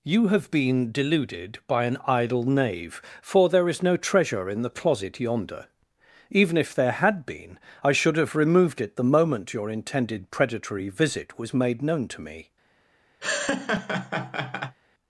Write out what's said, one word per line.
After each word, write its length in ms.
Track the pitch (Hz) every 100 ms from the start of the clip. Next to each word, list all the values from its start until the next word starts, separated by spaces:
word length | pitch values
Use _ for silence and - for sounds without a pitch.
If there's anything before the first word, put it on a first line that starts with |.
You 260 | 143 208 214
have 200 | 208 -
been 420 | 156 131 127 120
deluded 680 | 123 139 160 123 87 92 - -
by 160 | 123
an 120 | 120 131
idle 360 | - 123 120 123
knave 600 | 120 139 127 87 85 - - -
for 280 | - 196 180
there 200 | 180 175
is 140 | 160
no 140 | 180 175
treasure 520 | - 196 160 104 92
in 140 | 104
the 60 | 120
closet 500 | - 170 120 95 -
yonder. 480 | 117 117 85 80 - _ _ _ _ - _
Even 260 | 196 196 165
if 160 | -
there 200 | - 127
had 300 | - 196 196
been, 360 | 135 78 85 - - -
I 80 | 139
should 240 | 143 165
have 200 | 156 143
removed 460 | 156 151 175 175 -
it 140 | 104
the 80 | -
moment 500 | 123 151 165 120 87
your 160 | 120 104
intended 600 | 110 - 139 117 110 95
predatory 580 | - 131 113 - 101 98
visit 480 | 101 160 - - -
was 160 | 117
made 280 | 131 123 117
known 260 | 143 165 101
to 120 | -
me. 300 | 76 80 - _ _ _ _ _ _ _ - - - 262 - 208 - - - 165 - - 131 - - _ _ _